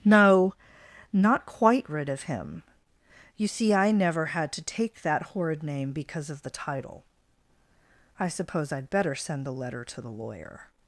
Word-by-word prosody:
"No; 195 -3 +8 0.6
not 205 +2 +5
quite 235 +3 +4
rid 150 -2 -5
of 135 0 -5
him. - - -8 0.7
You 215 - 0
see 215 +1 +2
I 200 +1 +5
never 170 -6 +2
had 155 -2 -2
to 185 - -5
take 225 +7 -4
that 155 +4 -1
horrid 160 -4 -2
name 140 -3 -5
because 155 +1 -8
of 145 -2 -10
the 130 - -10
title. 135 -1 -8 1.1
I 185 - 0
suppose 170 -4 -4
I'd 135 -2 -6
better 195 -8 +1
send 140 0 -6
the 135 - -6
letter 125 -2 -8
to 125 - -11
the 120 -2 -12
lawyer." 110 0 -13
160 Hz, 165 wpm, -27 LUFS, 140-195 Hz, 1.1 s, No